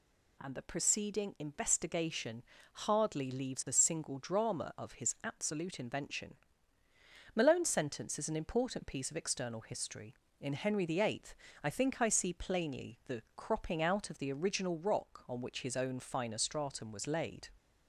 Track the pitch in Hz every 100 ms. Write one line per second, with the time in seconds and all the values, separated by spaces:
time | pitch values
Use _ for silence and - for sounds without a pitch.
0 | _ _ _ _ 139 131 - 175 - -
1 | 208 202 202 - 151 - - - 170 175
2 | 165 - - 113 - - - - - 214
3 | 214 147 131 131 131 131 - 120 - 160
4 | 147 135 - 190 226 170 - - 117 -
5 | 117 - 139 - - 101 95 - 123 139
6 | 143 - - - _ _ _ _ _ _
7 | - - - - 269 349 330 - 147 -
8 | 156 - 151 156 160 233 254 - - 139
9 | 131 156 - - 123 113 - 127 - -
10 | 107 - _ _ 143 139 214 208 170 165
11 | 208 107 - - - - 147 - 269 -
12 | 226 - 185 175 - 185 160 120 110 113
13 | - 120 - - - 214 - 165 165 196
14 | - 160 139 135 190 - 185 165 185 180
15 | - - - 123 123 - 131 131 131 127
16 | - 139 117 110 - 151 139 - 110 104
17 | - 160 139 - - - _ _